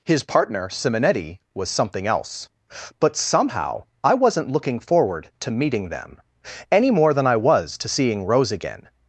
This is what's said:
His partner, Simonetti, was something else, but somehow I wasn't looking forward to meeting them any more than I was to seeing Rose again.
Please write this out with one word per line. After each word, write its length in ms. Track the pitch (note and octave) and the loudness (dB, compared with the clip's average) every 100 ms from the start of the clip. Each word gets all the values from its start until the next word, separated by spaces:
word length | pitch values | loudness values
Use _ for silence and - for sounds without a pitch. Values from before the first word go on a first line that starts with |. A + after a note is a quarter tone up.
His 180 | - D#3 | 0 -2
partner, 440 | - D3+ - G2+ F#2 | 2 0 2 -4 -8
Simonetti, 680 | - C3 A2+ D3+ B2 D#2 F#2+ _ | -4 -2 2 2 0 -6 -14 _
was 160 | G2 F#2 | -8 -4
something 380 | - G#2+ G2 G2+ | -2 -2 -2 -2
else, 420 | F#2 - - - _ _ - - _ | -2 -4 -16 -18 _ _ -18 -18 _
but 160 | D3+ | 0
somehow 680 | - - D#3+ C4 G#2+ C#2+ A1 - _ | 0 0 0 0 -2 -6 -8 -12 _
I 100 | C#3 | 2
wasn't 380 | B3 B3 E3+ C3 | 4 2 2 -2
looking 280 | C#3+ C#3+ A#2 | -2 -2 -6
forward 500 | - F3 A2+ E2 - _ | 0 2 2 -2 -10 _
to 100 | - | -6
meeting 380 | A2+ D3 A2+ F#2 | -2 -2 -2 -4
them 320 | C#2 - - _ _ - - - | -10 -12 -20 _ _ -18 -18 2
any 200 | F#3+ C4 | 4 4
more 220 | G3 D#3 | 4 4
than 140 | C#3 C3 | 4 2
I 80 | |
was 420 | A2+ B2+ C3 D#2 - | 2 4 2 0 -10
to 100 | A2+ | -6
seeing 360 | - B2+ G#2 | 0 0 0
Rose 280 | F#2 B2+ A#2+ | 0 2 2
again. 360 | G2 D2+ G1+ _ _ | -4 -8 -12 _ _